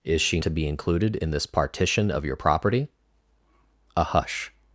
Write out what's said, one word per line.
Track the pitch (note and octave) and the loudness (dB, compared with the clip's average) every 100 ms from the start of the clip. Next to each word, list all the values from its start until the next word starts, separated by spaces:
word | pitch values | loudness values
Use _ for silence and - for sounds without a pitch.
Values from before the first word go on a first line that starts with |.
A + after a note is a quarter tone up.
Is | D#2 D#2+ | 0 0
she | - E2 | 2 0
to | D#2+ | 0
be | D#2+ D2+ | 0 -2
included | D2 - E2+ A2 - | -2 0 0 0 -2
in | D#2+ | -2
this | D2 - | -2 -2
partition | - C#2+ - F#2 - G#2 | -2 -2 0 0 2 0
of | C#2+ | 0
your | C#2+ | -4
property?" | C2+ - D#2+ G2+ A#2+ D3 _ _ _ _ _ _ _ _ _ _ - | 0 2 2 2 0 -2 _ _ _ _ _ _ _ _ _ _ -2
A | |
hush. | E2+ E2+ - - - _ _ | 2 2 0 -8 -10 _ _